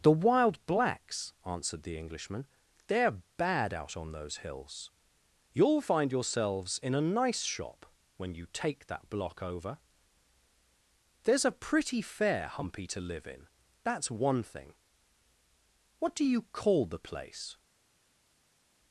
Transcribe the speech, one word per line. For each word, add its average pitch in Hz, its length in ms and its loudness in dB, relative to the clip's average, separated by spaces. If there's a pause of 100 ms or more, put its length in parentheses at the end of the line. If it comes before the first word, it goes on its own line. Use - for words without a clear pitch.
"The 151 100 10
wild 220 540 4
blacks," - 680 -2 (120)
answered 87 380 -4
the 82 120 -6
Englishman. 80 520 -8 (400)
"They're 202 340 2
bad 160 500 -2
out 80 240 -8
on 80 180 -6
those 76 240 -8
hills. 71 520 -12 (640)
You'll 285 280 4
find 151 300 2
yourselves 104 680 0
in 131 160 0
a 143 60 2
nice 226 420 0
shop - 420 -8 (320)
when 92 160 -6
you 85 140 -10
take - 400 -4
that - 240 -8
block 95 320 -4
over. 90 340 -6 (1500)
There's 269 220 6
a 254 60 6
pretty - 500 0
fair 151 460 0
humpy 92 400 -6
to - 140 -6
live 85 260 -6
in, 67 200 -14 (360)
that's 226 260 -2
one 127 320 2
thing. 73 320 -12 (1300)
What 320 160 -2
do 294 100 0
you 247 160 2
call 180 460 2
the 80 120 -8
place?" - 580 -12 (1300)